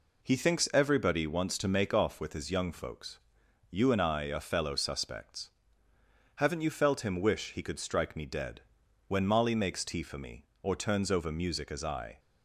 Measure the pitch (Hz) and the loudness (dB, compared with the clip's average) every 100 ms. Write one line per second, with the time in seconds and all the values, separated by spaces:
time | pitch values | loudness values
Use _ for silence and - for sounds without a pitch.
0 | _ _ - 131 170 170 - 131 143 143 | _ _ 0 2 4 2 4 4 4 4
1 | 101 82 78 82 92 - 98 98 101 107 | 4 2 0 0 -2 -2 0 2 4 4
2 | 82 - 78 80 73 92 90 - 62 58 | 2 -2 -8 -6 -2 -2 -2 -6 -10 -10
3 | - - _ _ _ _ _ 90 131 110 | -16 -18 _ _ _ _ _ 2 4 4
4 | 85 76 73 76 - 87 76 69 - 69 | 2 0 -2 -6 -2 -2 -2 -2 -4 -4
5 | - 57 - - - _ _ _ _ _ | -6 -8 -12 -14 -16 _ _ _ _ _
6 | _ _ _ - 147 170 156 - 147 139 | _ _ _ 0 0 2 -2 2 2 2
7 | 110 90 104 92 - - - 78 - 87 | -2 2 2 2 -4 -8 -8 -8 -2 0
8 | 80 - 73 78 64 57 _ _ _ _ | 0 -6 -6 -6 -6 -10 _ _ _ _
9 | _ 95 95 110 120 113 95 - - 87 | _ 0 4 4 4 2 0 -2 -6 -6
10 | 76 71 64 60 _ _ 98 92 - 101 | -6 -10 -10 -14 _ _ -4 -2 0 0
11 | 95 92 80 78 87 76 71 71 76 67 | 2 0 0 -2 -2 -4 -6 -6 -4 -6
12 | 57 - _ _ | -8 -16 _ _